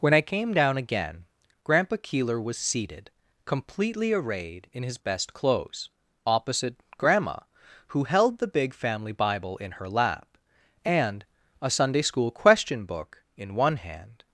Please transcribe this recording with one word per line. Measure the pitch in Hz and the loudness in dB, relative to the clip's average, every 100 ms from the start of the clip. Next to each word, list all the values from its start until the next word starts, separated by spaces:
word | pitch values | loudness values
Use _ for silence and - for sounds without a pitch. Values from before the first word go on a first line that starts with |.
When | 147 | 6
I | 151 | 4
came | 151 196 233 | 4 -4 0
down | 185 139 135 | 2 2 2
again, | 123 107 78 82 87 _ _ _ | -2 -4 -4 -8 -20 _ _ _
Grandpa | - 156 185 214 | 0 2 2 -6
Keeler | - 139 120 117 | -2 -2 0 -2
was | 113 117 | -4 -6
seated, | - 120 101 76 - _ _ _ | -4 -4 -6 -12 -18 _ _ _
completely | - 139 - - 220 214 220 | -4 -4 -4 -4 -4 -2 0
arrayed | 208 120 98 85 90 - | 0 -2 -4 -6 -12 -14
in | 123 | -8
his | 123 | -8
best | 123 - 95 - | -6 -4 -4 -6
clothes, | - 135 113 - - - _ _ _ 113 | -2 2 2 -2 -14 -16 _ _ _ 0
opposite | 113 - - 123 - _ - | 0 0 -4 -4 -8 _ 0
Grandma, | 147 196 117 - _ _ - - _ | 2 4 0 -8 _ _ -20 -20 _
who | 143 | -2
held | 135 180 240 233 | 2 4 4 2
the | 220 | -2
big | 151 135 | 0 -2
family | - 120 107 107 | -4 -4 -4 -6
Bible | 107 104 101 92 95 | -2 0 0 -6 -8
in | 98 | -10
her | - 95 | -10 -4
lap, | 107 120 78 - _ _ _ _ _ | 0 2 0 -10 _ _ _ _ _
and | 165 175 113 101 - _ _ _ | 0 2 0 -4 -16 _ _ _
a | 135 | -4
Sunday | - 135 139 | 2 2 2
school | 151 - 117 | 0 0 -2
question | - 208 214 - 127 | 4 6 6 2 -6
book | 95 82 78 - _ - | -6 -8 -10 -18 _ -16
in | 98 | -8
one | 101 143 147 | 0 0 0
hand. | 90 80 104 113 _ | -8 -14 -16 -20 _